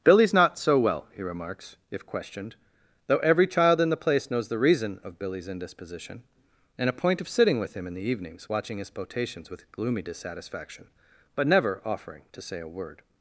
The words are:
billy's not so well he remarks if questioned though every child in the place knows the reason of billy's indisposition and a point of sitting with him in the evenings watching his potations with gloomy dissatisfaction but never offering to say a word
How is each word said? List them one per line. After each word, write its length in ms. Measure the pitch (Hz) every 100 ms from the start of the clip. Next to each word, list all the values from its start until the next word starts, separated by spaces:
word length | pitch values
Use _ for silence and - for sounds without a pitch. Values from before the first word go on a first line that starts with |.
billy's 300 | 151 202 214
not 240 | 196 170 -
so 220 | - 139
well 280 | 110 80 -
he 80 | -
remarks 540 | 90 87 85 95 - - _
if 160 | 98 -
questioned 480 | 98 - - 104 - _ _ _ _
though 140 | - 139
every 260 | 160 160
child 340 | 185 - 170 165
in 100 | 165
the 140 | 156
place 280 | - 143 -
knows 160 | 120 110
the 100 | 113
reason 420 | 139 160 110 92
of 160 | 101 85
billy's 280 | 98 92 87
indisposition 760 | 92 90 - 85 85 - 107 _ _ _ _ _
and 140 | - 127
a 140 | -
point 180 | 180 180
of 80 | 170
sitting 300 | - 220 127
with 160 | 98
him 100 | 101
in 80 | 90
the 80 | 90
evenings 500 | 104 120 85 85 -
watching 280 | 107 - 104
his 140 | 98
potations 600 | - 92 123 120 85 80
with 180 | 87 _
gloomy 280 | - 113 113
dissatisfaction 840 | 85 82 90 87 - 90 76 - - _ _ _ _
but 140 | - 143
never 320 | 190 117 95
offering 380 | 110 101 - 78 _
to 120 | -
say 160 | - 90
a 80 | 82
word 340 | 87 82 71 _ _